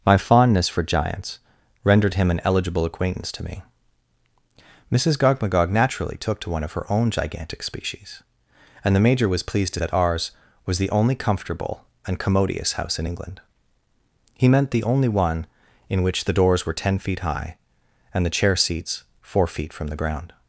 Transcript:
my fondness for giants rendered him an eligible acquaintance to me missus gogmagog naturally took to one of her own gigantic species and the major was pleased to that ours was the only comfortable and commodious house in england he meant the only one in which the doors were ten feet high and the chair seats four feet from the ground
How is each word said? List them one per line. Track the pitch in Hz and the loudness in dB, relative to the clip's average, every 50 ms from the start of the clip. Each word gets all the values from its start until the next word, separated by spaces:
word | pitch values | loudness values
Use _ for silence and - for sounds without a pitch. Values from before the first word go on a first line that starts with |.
| _ | _
my | 101 98 | 4 4
fondness | 95 - - 117 120 127 123 107 92 87 | 4 4 6 6 6 8 6 4 4 2
for | - - 92 | 0 -2 -4
giants | 80 - - 78 76 85 - - - - - - _ _ _ _ _ _ _ _ - | -2 0 0 -2 0 -2 -6 -8 -10 -14 -16 -16 _ _ _ _ _ _ _ _ 2
rendered | 98 101 104 104 98 87 | 4 4 6 4 2 2
him | 98 95 90 | 2 2 2
an | 85 82 - | 2 2 0
eligible | 95 95 95 90 92 85 90 82 | 2 0 2 0 0 -2 -2 -2
acquaintance | 80 - - 90 92 90 90 90 - - | -2 -2 -4 -4 -4 -4 -6 -10 -10 -10
to | - 82 | -10 -10
me | 82 82 90 - _ _ _ _ _ _ _ _ _ _ _ _ _ _ _ _ _ _ - - - - _ _ _ | -10 -10 -12 -14 _ _ _ _ _ _ _ _ _ _ _ _ _ _ _ _ _ _ -20 -20 -20 -20 _ _ _
missus | 120 123 - 165 151 | 0 2 2 2 0
gogmagog | - - 131 139 - - 98 92 90 85 87 | 4 4 2 4 2 0 0 2 2 2 4
naturally | 98 110 123 131 - - 80 78 - - | 2 2 2 2 0 -6 -6 -8 -8 -6
took | - 110 107 - | -4 -4 -4 -4
to | - - | -4 -6
one | 85 80 76 | -4 -4 -4
of | 78 - | -4 -6
her | 87 - - | -8 -4 -2
own | 101 110 120 113 | 0 0 0 0
gigantic | - - 73 78 - - 80 - - - | 0 -2 -4 -4 -6 -10 -10 -12 -12 -10
species | - - - - - - - - - - - - _ _ _ _ _ _ _ _ - _ _ - - | -10 -10 -10 -8 -10 -10 -10 -10 -18 -20 -20 -20 _ _ _ _ _ _ _ _ -20 _ _ -4 0
and | 101 98 | 2 4
the | 98 | 6
major | 107 120 131 127 120 98 | 6 4 4 4 2 0
was | 90 87 - | 0 -2 -4
pleased | - - 101 98 90 - | -2 -2 0 0 0 -2
to | |
that | - 87 80 - | -4 -4 0 0
ours | 92 90 85 85 82 - - _ _ _ _ _ _ _ | 0 2 2 0 -2 -4 -8 _ _ _ _ _ _ _
was | - 90 | -4 -2
the | 87 95 - | -2 0 0
only | - 104 107 120 135 | 2 2 2 2 0
comfortable | 131 - - 101 92 - - 82 - - - - - _ _ _ _ _ | -2 0 -2 -2 -2 -2 -8 -8 -6 -6 -8 -8 -10 _ _ _ _ _
and | - 92 - | -6 -6 -4
commodious | - - 98 95 98 92 90 - - - | 0 0 2 2 2 0 -2 -4 -6 -6
house | - - 80 82 - - | -6 -6 -6 -6 -6 -6
in | 80 | -6
england | 80 85 - - - 92 - _ _ _ _ _ _ _ _ _ _ _ _ _ _ _ _ _ _ _ | -6 -6 -8 -10 -12 -14 -16 _ _ _ _ _ _ _ _ _ _ _ _ _ _ _ _ _ _ _
he | _ 131 127 | _ 4 6
meant | 131 139 139 139 | 6 4 2 0
the | - 117 - | -2 -2 0
only | 110 127 135 135 120 | 0 0 2 0 2
one | 104 98 90 82 82 82 80 _ _ _ _ _ _ _ _ _ | 2 2 0 0 0 -4 -6 _ _ _ _ _ _ _ _ _
in | - 92 | 0 0
which | 90 92 90 - - | 0 0 0 -2 -4
the | - | 0
doors | 87 95 92 92 90 90 - | 2 4 4 4 4 2 0
were | 82 | -4
ten | 78 - - 98 98 95 | -8 -2 -2 -2 -2 0
feet | - 101 92 - | -2 -4 -6 -4
high | 90 82 73 71 76 80 - _ _ _ _ _ _ _ _ _ _ _ - | -4 -6 -6 -6 -8 -10 -12 _ _ _ _ _ _ _ _ _ _ _ -2
and | 92 87 | -2 -2
the | 85 | 0
chair | - - - 101 92 | 0 2 2 2 2
seats | - - - 87 80 82 - - - _ _ _ _ | 2 -2 -2 -4 -6 -6 -10 -12 -12 _ _ _ _
four | _ - - 101 90 | _ -2 0 0 0
feet | - - - 78 78 | 0 -2 -8 -8 -8
from | - - 78 73 | -8 -8 -8 -8
the | 76 | -6
ground | 73 80 78 78 71 87 - - _ _ | -4 -4 -4 -4 -6 -10 -14 -20 _ _